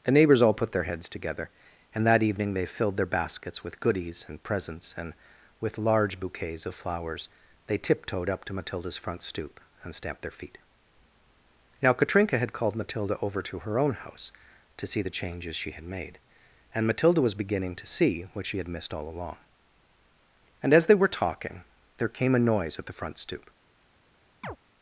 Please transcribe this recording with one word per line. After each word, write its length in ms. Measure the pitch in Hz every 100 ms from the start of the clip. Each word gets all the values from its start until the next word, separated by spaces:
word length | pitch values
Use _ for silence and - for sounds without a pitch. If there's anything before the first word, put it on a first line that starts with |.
The 80 | -
neighbors 300 | 143 156 131
all 120 | 117
put 180 | 104 110
their 140 | 92
heads 220 | 85 85 85
together, 420 | - 87 73 85 _ - _ _
and 120 | 110
that 180 | 110 113
evening 300 | 107 98 101
they 120 | 92
filled 320 | 90 - 110 98
their 80 |
baskets 580 | 90 90 85 - - -
with 160 | 87 -
goodies 460 | 120 95 85 82 -
and 140 | 73
presents 540 | - 101 85 80 - -
and, 160 | 82 - - - - _
with 180 | 110 -
large 420 | 110 110 104 92
bouquets 460 | 92 - 85 82
of 80 | 87
flowers, 560 | - 92 87 82 80 - _ _ _ -
they 100 | 104
tiptoed 520 | - - - 95 90
up 140 | 95
to 80 | -
Matilda's 440 | 95 - 92 87 -
front 240 | - 87
stoop 380 | - - 76 - - _
and 100 | 87
stamped 300 | - - 73
their 80 | 82
feet. 260 | - 76 - _ _ _ _ _ _ _ _ _ _ _ _
Now 120 | 131
Katrinka 460 | 127 139 202 214 120
had 140 | 120
called 220 | - 110
Matilda 420 | 107 104 113 101 104
over 200 | 104 101
to 160 | - -
her 180 | 110 110
own 160 | 143
house 380 | 117 - - - - - - _ -
to 100 | 98
see 160 | 110
the 80 | 92
changes 460 | - 90 87 85
she 160 | 80 80
had 140 | 78
made 340 | 82 95 78 - _ _ - _ _
and 100 | 113
Matilda 360 | 110 - 165 170
was 120 | 123
beginning 420 | 101 101 101 90 87
to 100 | -
see 380 | - 160 85 90
what 120 | 104
she 140 | 92 98
had 80 | 87
missed 260 | 85 -
all 160 | 80 76
along. 280 | 82 85 - _ _ _ _ _ _ _ _ _ _ _ _
And 120 | 135
as 140 | 156 170
they 60 |
were 140 | 208 190
talking, 540 | - 87 80 - 95 - _ _ -
there 120 | 113
came 260 | - 131 127
a 40 |
noise 380 | 120 107 82 -
at 80 | -
the 60 |
front 260 | - 87 -
stoop. 320 | - 71 - _ _ _ _ _ _ _ _ _ - - _ _